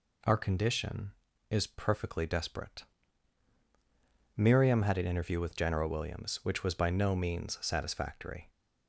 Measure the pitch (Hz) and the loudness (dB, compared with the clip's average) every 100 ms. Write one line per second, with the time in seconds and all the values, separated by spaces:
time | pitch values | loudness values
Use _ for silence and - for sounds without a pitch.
0 | _ _ - 107 - 92 110 - - - | _ _ 0 0 0 0 0 -2 -6 -8
1 | 98 - _ _ _ 107 - - - 107 | -10 -14 _ _ _ -2 -2 -4 -2 -2
2 | - - 82 85 - - - - - _ | -2 -4 -2 -2 -4 -10 -10 -16 -20 _
3 | _ _ _ _ _ _ _ _ _ _ | _ _ _ _ _ _ _ _ _ _
4 | _ _ _ - 107 131 131 117 101 92 | _ _ _ 4 6 8 6 4 4 2
5 | 90 87 82 85 85 - 82 80 80 78 | 0 -2 0 -2 -2 0 0 2 0 -2
6 | 78 71 - - - - 92 - 87 92 | -4 -8 -8 -6 -4 -2 -2 0 0 2
7 | 101 92 87 85 - - - 78 73 - | 2 2 0 -2 -6 -8 -4 -4 -4 -6
8 | 73 - - - - _ _ _ | -6 -6 -12 -12 -14 _ _ _